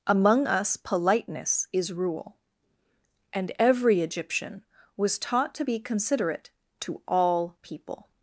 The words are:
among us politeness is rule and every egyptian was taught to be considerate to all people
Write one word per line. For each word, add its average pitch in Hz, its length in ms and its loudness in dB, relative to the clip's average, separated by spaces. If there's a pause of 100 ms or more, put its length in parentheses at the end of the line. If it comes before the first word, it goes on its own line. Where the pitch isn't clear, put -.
among 208 400 6
us 196 300 0
politeness 180 920 -2
is 185 220 -2
rule 175 440 -6 (960)
and 190 260 -4
every 240 420 4
egyptian - 640 -6 (340)
was 196 220 0
taught 254 360 -2
to 302 100 -4
be 240 160 -2
considerate 214 720 -2 (300)
to 180 260 -8
all 175 560 2
people - 460 -14 (140)